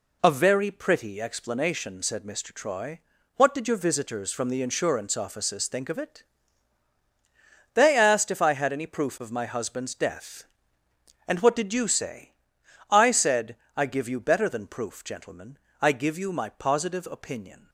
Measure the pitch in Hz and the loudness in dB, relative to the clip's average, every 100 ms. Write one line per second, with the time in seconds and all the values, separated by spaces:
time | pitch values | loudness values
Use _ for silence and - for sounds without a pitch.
0 | _ _ 180 135 180 202 202 - - 170 | _ _ 2 6 4 4 0 -4 0 0
1 | 107 98 117 - - 120 165 156 - 95 | 0 -8 -8 -8 -6 -2 -2 -2 -8 -6
2 | - 110 104 98 - - 113 95 123 165 | -6 -6 -8 -12 -12 -10 -8 -6 -8 -12
3 | _ _ _ - 269 277 240 220 170 143 | _ _ _ 2 2 4 -2 0 0 0
4 | 135 113 98 - 127 127 127 - 175 123 | -4 -8 -8 -4 -2 -2 -2 -2 0 -2
5 | 101 123 95 107 - 101 - 127 135 202 | -2 -6 -6 -6 -6 -4 -6 -6 -6 -8
6 | 302 - _ _ _ _ _ _ _ _ | -8 -14 _ _ _ _ _ _ _ _
7 | _ _ _ _ _ - _ - 302 269 | _ _ _ _ _ -20 _ 4 6 8
8 | 214 208 - 190 160 135 139 139 160 - | 6 6 2 2 2 2 0 -2 -6 -2
9 | 139 - 117 120 117 123 110 127 127 - | -2 -4 -8 -6 -4 -4 -6 -6 -8 -4
10 | 135 78 - - - _ _ _ _ _ | -4 -4 -16 -18 -20 _ _ _ _ _
11 | _ _ - 180 233 233 196 240 220 - | _ _ -4 4 4 4 -2 -2 0 -2
12 | 87 - - _ _ _ _ - - 208 | -4 -10 -20 _ _ _ _ -20 4 6
13 | 240 226 156 123 113 - _ - 143 135 | 6 6 4 2 -2 -14 _ -2 0 -2
14 | 117 127 110 147 202 117 98 - 104 - | -2 -4 2 2 2 -2 -8 -8 -8 -8
15 | - 92 - 87 101 139 _ _ 151 127 | -12 -12 -12 -18 -18 -20 _ _ 2 2
16 | 147 160 196 165 107 _ 139 147 175 180 | -2 -4 -6 -4 -6 _ 0 0 0 -6
17 | - - - 127 92 - _ | -10 -14 -10 -10 -10 -20 _